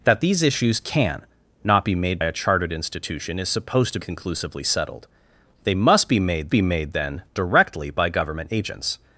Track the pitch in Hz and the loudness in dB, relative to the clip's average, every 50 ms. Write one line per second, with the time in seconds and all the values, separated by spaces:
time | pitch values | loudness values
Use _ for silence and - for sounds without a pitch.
0 | _ 127 110 - 156 180 196 170 165 143 127 - 123 117 113 - - - - 156 | _ 4 4 4 4 0 2 4 2 2 2 2 2 2 2 0 -4 -2 0 0
1 | 123 87 71 - - _ _ _ _ _ _ _ - 104 104 101 - - 90 87 | 0 0 -2 -6 -12 _ _ _ _ _ _ _ 2 4 4 4 4 2 0 0
2 | 90 90 92 - 82 82 82 - - 107 95 90 87 85 85 80 80 - - 82 | 0 0 0 0 -2 -2 -2 -2 0 2 2 2 2 -2 -4 -6 -8 -8 -10 -10
3 | - - 87 71 - - 82 92 92 - - 110 - - - 127 123 - - 95 | -8 -8 -8 -8 -6 -6 -6 -6 -4 -4 -4 -4 -6 0 0 0 0 2 -2 -8
4 | - - 90 - - 92 85 - - 80 - 71 71 - - 87 76 - 62 - | -8 -6 -10 -6 -6 -6 -6 -4 -6 -8 -8 -6 -4 -2 -2 -2 -2 -4 -8 -14
5 | - _ _ _ _ _ _ _ _ _ _ _ _ 104 95 95 104 151 202 202 | -18 _ _ _ _ _ _ _ _ _ _ _ _ 0 0 4 4 4 4 4
6 | - - 135 104 95 90 85 80 78 78 135 110 95 90 87 80 78 73 - 80 | 4 2 2 2 2 2 0 -2 -2 0 2 2 4 2 0 0 -2 -4 -4 -4
7 | 73 71 71 - - _ _ - 92 87 110 170 190 - - 82 73 71 69 - | -4 -4 -6 -10 -12 _ _ -4 -2 2 4 4 4 4 -2 -8 -8 -4 -2 0
8 | 87 87 80 90 82 76 78 80 80 78 110 110 101 - - - 80 - - - | -2 0 0 -2 -2 -2 -6 -8 -6 -4 -4 -4 -4 -4 -10 -8 -8 -8 -8 -10
9 | _ _ _ | _ _ _